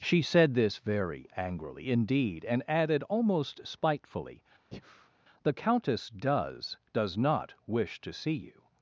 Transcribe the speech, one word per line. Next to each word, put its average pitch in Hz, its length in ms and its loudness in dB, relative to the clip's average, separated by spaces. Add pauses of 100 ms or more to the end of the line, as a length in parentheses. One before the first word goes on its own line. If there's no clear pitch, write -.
She 175 220 2
said 160 320 6
this 113 240 4
very 87 480 -2 (100)
angrily 82 540 -6
indeed, 117 520 0
and 120 240 -2
added, 156 360 0
almost 202 640 -2
spitefully: 80 760 -4 (1000)
"The 151 100 2
countess 214 560 0
does 92 680 -4 (160)
does 101 240 0
not 131 380 0 (120)
wish 107 360 -2
to 85 100 -10
see 156 240 -4
you." 90 280 -12 (180)